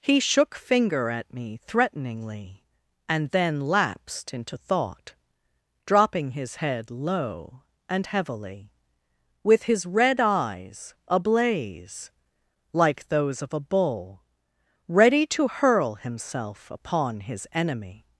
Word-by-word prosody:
He 280 -1 +5
shook 280 +2 +3
finger 215 - +1
at 115 0 -6
me 115 -3 -10
threateningly 115 - -3 0.4
and 155 -2 -1
then 170 -5 +1
lapsed 185 +2 -1
into 120 -3 -9
thought, - - -4 0.7
dropping 195 -8 +3
his 130 -2 -8
head 130 -8 -4
low 130 - -6 0.3
and 190 +1 -2
heavily, 105 - -6 0.7
with 220 +1 +6
his 225 -6 0
red 245 +8 +3
eyes 120 - -1
ablaze, 185 - -1 0.6
like 165 -3 +2
those 145 -4 -1
of 145 +2 -9
a 155 - -2
bull, 140 - -2 0.6
ready 235 - +7
to 300 -2 +1
hurl 235 - +3
himself 115 -1 -9
upon 140 -11 -3
his 100 0 -10
enemy. 115 - -4
150 Hz, 110 wpm, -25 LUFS, -, 0.7 s, ready